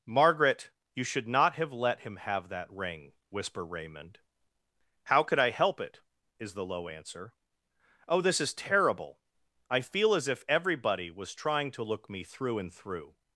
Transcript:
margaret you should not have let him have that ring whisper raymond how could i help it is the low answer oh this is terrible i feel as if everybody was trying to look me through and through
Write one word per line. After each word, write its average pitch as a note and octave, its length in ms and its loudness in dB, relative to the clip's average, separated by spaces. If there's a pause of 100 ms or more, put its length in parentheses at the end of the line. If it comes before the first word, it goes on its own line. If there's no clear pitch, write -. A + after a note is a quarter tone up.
margaret C#3+ 640 4 (240)
you B2+ 80 -4
should A#2+ 240 -4
not C#3 280 4
have D#3 160 -4
let A#2+ 300 0
him G#2 160 -10
have F#2 320 -4
that F2+ 220 -8
ring E2+ 420 -8 (160)
whisper G2 360 -6
raymond D#2+ 540 -12 (840)
how C#3+ 200 4
could D3+ 160 2
i B2 120 4
help - 280 2
it - 220 -10 (380)
is G2+ 140 -10
the F#2+ 120 -4
low F2 220 -6
answer E2 460 -14 (760)
oh F3+ 140 2
this F3+ 200 2
is C#3 120 -2
terrible A2 680 0 (500)
i B2+ 120 2
feel G#3 340 2
as C#3 120 0
if C3 200 -2
everybody A#2+ 640 0
was F#2 220 -12
trying D3 380 -2
to B2 120 -8
look G#2+ 260 -6
me F#2+ 140 -8
through A#2+ 360 -4
and F2 140 -6
through F2 420 -10 (200)